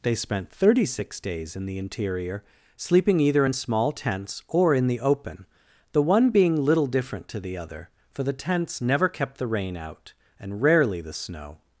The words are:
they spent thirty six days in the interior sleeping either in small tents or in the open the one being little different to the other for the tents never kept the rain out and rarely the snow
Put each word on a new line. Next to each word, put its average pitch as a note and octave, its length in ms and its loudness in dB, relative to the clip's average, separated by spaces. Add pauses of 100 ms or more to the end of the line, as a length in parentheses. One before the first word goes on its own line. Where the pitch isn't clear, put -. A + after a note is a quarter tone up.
they A#2+ 120 0
spent G2 360 -6
thirty A3 340 4
six - 340 -8
days E2 360 -8
in F#2+ 120 -6
the F#2+ 100 -6
interior F#2+ 680 -4 (320)
sleeping F3+ 440 2
either C#3+ 260 4
in C3+ 100 2
small A#2 400 0
tents G2+ 560 -6
or E3 280 4
in B2+ 100 2
the B2 140 0
open A#2+ 460 -2 (460)
the D3 120 4
one G#3+ 260 4
being F3 340 4
little D3+ 240 4
different B2+ 420 -4
to A2 100 -6
the F#2 180 -8
other D#2+ 320 -12 (240)
for - 80 -8
the C3 120 -2
tents F3 480 -4
never C#3+ 280 2
kept - 300 -6
the B2+ 80 -2
rain G2 300 -2
out D#2+ 360 -12 (260)
and G2+ 220 -8
rarely C3+ 400 4
the D#2+ 140 -10
snow D2+ 440 -12 (220)